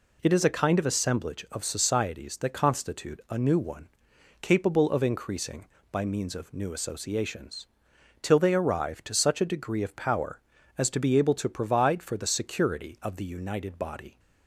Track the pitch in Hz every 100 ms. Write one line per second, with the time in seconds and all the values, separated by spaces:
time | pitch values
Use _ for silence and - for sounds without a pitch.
0 | _ _ 160 180 180 - 151 175 143 -
1 | - 123 80 73 - 107 - 104 - 127
2 | 101 78 71 - 131 - 147 131 - -
3 | - 76 _ 113 127 165 85 76 78 _
4 | _ _ _ _ - 185 185 160 147 143
5 | 127 117 - 95 - - - _ _ 101
6 | 101 101 92 90 - - 98 80 - 80
7 | - 107 107 - 69 - - _ _ _
8 | _ _ - 156 180 180 170 85 76 82
9 | - 110 147 - 175 165 123 110 101 -
10 | 131 107 71 - _ _ _ - 131 131
11 | 135 131 143 139 123 - 110 120 127 175
12 | - 104 95 - 113 - 151 80 78 82
13 | 110 92 95 90 92 104 95 85 85 -
14 | - _ _ _